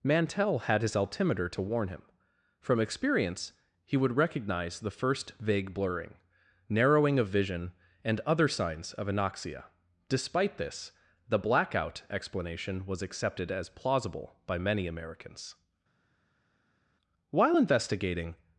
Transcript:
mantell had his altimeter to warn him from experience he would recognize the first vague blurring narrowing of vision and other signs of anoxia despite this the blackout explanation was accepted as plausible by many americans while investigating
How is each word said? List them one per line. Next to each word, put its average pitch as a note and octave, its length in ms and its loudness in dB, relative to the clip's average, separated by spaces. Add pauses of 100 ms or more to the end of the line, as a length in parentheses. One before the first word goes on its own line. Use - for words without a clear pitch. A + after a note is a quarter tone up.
mantell E3 560 2
had G#2+ 220 2
his A2 140 -2
altimeter G2+ 540 0
to - 120 -4
warn G#2 280 -2
him F2 120 -10 (580)
from A#2+ 200 2
experience A2+ 720 0 (320)
he - 120 0
would C3 180 2
recognize G2 640 -2
the G#2 120 -4
first - 420 -4
vague G2+ 400 -2
blurring F2+ 420 -4 (520)
narrowing C#3+ 500 4
of A2 100 2
vision F#2 440 0 (320)
and A2 180 2
other D#3 260 4
signs E2+ 460 -4
of G#2 140 -4
anoxia F#2+ 560 -2 (440)
despite E3+ 500 0
this - 340 -8 (360)
the A2 100 2
blackout G#2 720 0
explanation F#2 760 -4
was F#2+ 160 -4
accepted F#2+ 500 -4
as F#2 180 -4
plausible - 640 -2 (120)
by F2+ 120 -2
many G2 280 0
americans E2 720 -12 (1700)
while C4+ 280 6
investigating F#2+ 800 2 (240)